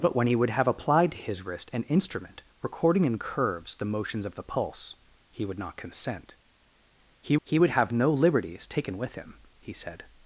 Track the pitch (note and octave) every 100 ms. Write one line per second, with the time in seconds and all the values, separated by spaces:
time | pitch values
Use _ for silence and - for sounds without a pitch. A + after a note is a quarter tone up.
0 | - B2 A#2+ A#2+ A#2+ A#2 B2+ A#2 - D#3
1 | F3 - - F#2+ F#2+ F2 - A#2+ - D#3+
2 | - - F2 - - _ B2+ - E3 F#3
3 | D#3 A2 - - A#2 E2+ - - G#2 G#2+
4 | G#2+ A2 G2+ - - C3+ F#2+ - - -
5 | - _ _ - G2+ F#2 F2+ - - -
6 | - F2+ - - _ _ _ _ _ _
7 | _ _ - D3 - D#3 F3 C3 A2 A#2
8 | C3+ C#3 E3 C#3 F2 F2+ - - - F#2+
9 | B2+ - - - - _ - - - E2
10 | - -